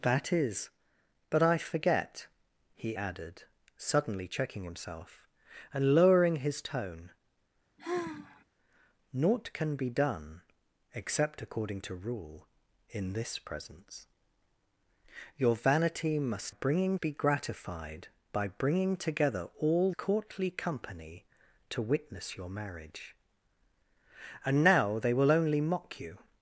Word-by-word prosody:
That 125 Hz, +7 st, +2 dB
is 140 Hz, -, 0 dB, 0.6 s
but 155 Hz, +1 st, +4 dB
I 165 Hz, +1 st, +6 dB
forget," 160 Hz, 0 st, 0 dB, 0.5 s
he 110 Hz, -1 st, -6 dB
added, 90 Hz, -4 st, -7 dB, 0.3 s
suddenly 110 Hz, -11 st, 0 dB
checking 125 Hz, -5 st, -4 dB
himself, 85 Hz, -1 st, -12 dB, 0.5 s
and 135 Hz, +1 st, +4 dB
lowering 175 Hz, -1 st, +8 dB
his 145 Hz, 0 st, -3 dB
tone, 90 Hz, -, -7 dB, 2.0 s
"naught 170 Hz, -, +1 dB
can 155 Hz, -3 st, -2 dB
be 130 Hz, -2 st, -3 dB
done, 90 Hz, -, -2 dB, 0.5 s
except 150 Hz, 0 st, -1 dB
according 105 Hz, -3 st, -6 dB
to 95 Hz, -, -8 dB
rule, 90 Hz, -6 st, -9 dB, 0.4 s
in 95 Hz, -2 st, -6 dB
this 115 Hz, +3 st, -4 dB
presence. -, -, -12 dB, 1.3 s
Your 120 Hz, -3 st, +4 dB
vanity 155 Hz, +5 st, +2 dB
must 115 Hz, -7 st, -3 dB
bringing 170 Hz, -, +1 dB
be 165 Hz, -4 st, -2 dB
gratified 90 Hz, -, -3 dB, 0.2 s
by 105 Hz, -1 st, -1 dB
bringing 175 Hz, -, +1 dB
together 150 Hz, -, -1 dB
all 170 Hz, +5 st, +3 dB
courtly 195 Hz, 0 st, -2 dB
company 100 Hz, -, -7 dB, 0.5 s
to -, -, -3 dB
witness 150 Hz, +6 st, -3 dB
your 90 Hz, -1 st, -10 dB
marriage. 90 Hz, -6 st, -10 dB, 1.3 s
And 140 Hz, +2 st, +4 dB
now 110 Hz, -, +6 dB
they 120 Hz, +1 st, +2 dB
will 140 Hz, +3 st, +6 dB
only 155 Hz, -2 st, +4 dB
mock 175 Hz, +3 st, -3 dB
you." 80 Hz, -, -11 dB
135 Hz, 110 wpm, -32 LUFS, 100-160 Hz, 2.0 s, lowering